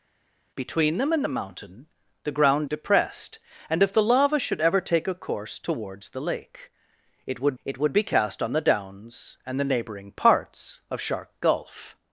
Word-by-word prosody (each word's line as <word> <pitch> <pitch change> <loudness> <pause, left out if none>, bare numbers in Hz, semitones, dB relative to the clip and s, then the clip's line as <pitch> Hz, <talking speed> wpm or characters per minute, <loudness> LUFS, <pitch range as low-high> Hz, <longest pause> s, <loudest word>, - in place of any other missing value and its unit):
Between 155 +5 0
them 280 +5 +1
and 315 -4 +2
the - - -2
mountain, 95 - -10 0.3
the 150 - -3
ground 145 0 +3
depressed, 150 +1 +1 0.3
and 160 +4 +1
if 195 0 +5
the 220 - +5
lava 280 +6 +4
should 155 - 0
ever 165 +4 +4
take 170 -2 0
a 190 - 0
course 105 - -4
towards 100 -2 -4
the - - -7
lake, - - -6 0.5
it 130 -2 -5
would 145 0 +1
it 135 - -6
would 150 0 +1
be 205 - +3
cast 105 - +1
on 115 - -2
the 155 - +2
downs 100 +2 -1
and 130 +1 -4
the 140 - +1
neighboring 110 -7 -3
parts - - +3
of - - -4
Shark - - -1
Gulf." - - -1
145 Hz, 180 wpm, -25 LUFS, 115-180 Hz, 0.5 s, if